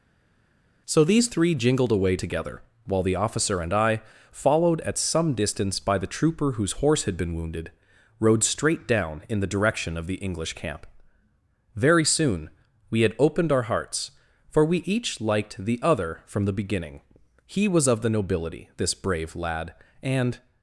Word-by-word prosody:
So 160 - +5
these 230 +8 +5
three 170 -5 +2
jingled 125 -1 +2
away 95 -3 +3
together, 90 - -5 0.2
while 95 -2 -1
the 95 -1 0
officer 105 -2 0
and 85 +3 -7
I, 110 +1 +2 0.3
followed 160 - +3
at - - -5
some 160 -2 +2
distance 105 -2 -1
by 100 0 +1
the 95 - -6
trooper 150 - -1
whose 105 -5 -2
horse 150 +1 +2
had 100 -4 -3
been 85 -1 -5
wounded, 80 0 -8 0.5
rode 110 0 +5
straight 150 +7 +2
down 90 -10 -1
in 110 -3 -2
the 100 - -2
direction 100 -4 0
of 85 +1 -8
the 95 - -5
English 90 -5 -6
camp. - - -10 0.9
Very 155 +9 +5
soon 130 - +2 0.4
we 115 0 +1
had 110 - +3
opened 155 +1 +3
our 130 -3 +3
hearts, 110 - -3 0.4
for 155 0 +5
we 175 +2 +1
each 200 - -3
liked 105 -2 -2
the 120 +3 -2
other 155 - +1
from 105 -2 -3
the 100 - -1
beginning. 95 -9 -5 0.4
He 205 +2 0
was 165 -7 +4
of 120 -3 +3
the 115 - 0
nobility, 95 -6 -3
this - - +1
brave 80 -4 -4
lad, 85 -1 -6 0.3
and 125 -2 -1
110 Hz, 170 wpm, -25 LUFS, 95-150 Hz, 0.9 s, So